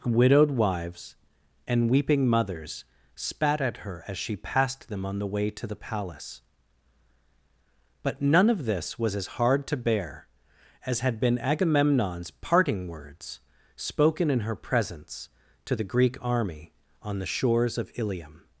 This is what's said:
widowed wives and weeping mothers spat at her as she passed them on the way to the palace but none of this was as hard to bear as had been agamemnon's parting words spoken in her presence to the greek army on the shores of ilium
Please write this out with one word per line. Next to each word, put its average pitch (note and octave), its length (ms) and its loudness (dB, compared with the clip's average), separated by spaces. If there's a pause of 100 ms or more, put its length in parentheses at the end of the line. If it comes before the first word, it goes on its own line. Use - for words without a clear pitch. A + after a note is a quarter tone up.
widowed B2+ 440 6
wives F#2 640 -2 (520)
and A#2+ 200 2
weeping C#3 400 2
mothers F#2+ 580 0 (280)
spat - 480 -2
at B2 160 -2
her F2+ 300 -10
as G2+ 100 -6
she - 180 -6
passed - 540 -2
them G2 160 -4
on G2 140 -4
the G2+ 80 -2
way G#2 240 0
to - 160 -8
the G#2 80 -6
palace - 680 -8 (1600)
but C3+ 180 -2
none D#3+ 300 4
of F#3+ 160 0
this G2 320 -2
was A2 180 0
as G2 220 -6
hard C3 300 2
to C#3 100 -4
bear A2 480 -2 (600)
as B2+ 140 -4
had B2 180 -2
been A#2+ 180 2
agamemnon's C#3+ 960 2
parting C#3 560 0
words D2 540 -14 (340)
spoken D#3 560 0
in C3 80 2
her G#2+ 160 -2
presence - 720 -4 (360)
to C3 100 0
the A2 80 -4
greek B2 360 2
army G#2 540 -4 (300)
on G2+ 160 -4
the F#2 80 -4
shores A#2 500 0
of A#2 180 -6
ilium E2 460 -6 (200)